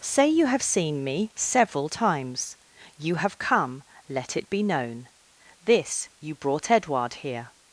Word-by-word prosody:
Say 275 +1 +5
you 320 0 +5
have 270 +1 +1
seen 155 -8 +1
me 140 +11 -2
several 215 - +3
times; 145 - -1 0.4
you 160 +4 -2
have 195 +3 -1
come, 130 +1 +1 0.3
let 130 -2 -5
it - - -4
be 200 +2 0
known 125 - -2 0.5
this - - +2
you 155 -1 -9
brought 140 +9 -2
Edouard 140 - +2
here. 125 -4 -8
150 Hz, 150 wpm, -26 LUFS, 135-205 Hz, 0.5 s, Say